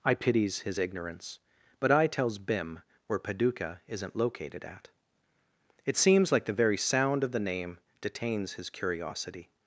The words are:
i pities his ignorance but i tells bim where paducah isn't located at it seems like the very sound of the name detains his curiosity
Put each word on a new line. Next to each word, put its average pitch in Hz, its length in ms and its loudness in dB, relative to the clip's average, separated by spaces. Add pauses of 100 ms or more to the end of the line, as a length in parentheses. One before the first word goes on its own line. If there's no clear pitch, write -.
i 127 100 4
pities 113 460 2
his 98 200 -6
ignorance 90 600 -6 (400)
but 131 100 2
i 156 160 6
tells 123 320 0
bim 90 420 -2 (280)
where 104 100 0
paducah 98 680 -2
isn't 98 280 -8
located 87 480 -4
at - 240 -16 (1000)
it 139 100 0
seems 190 360 6
like 120 140 2
the 110 60 0
very 104 260 4
sound 135 460 2
of 127 80 -4
the 120 80 -2
name 90 380 -4 (220)
detains 104 540 -4
his - 160 -12
curiosity 85 800 -6 (160)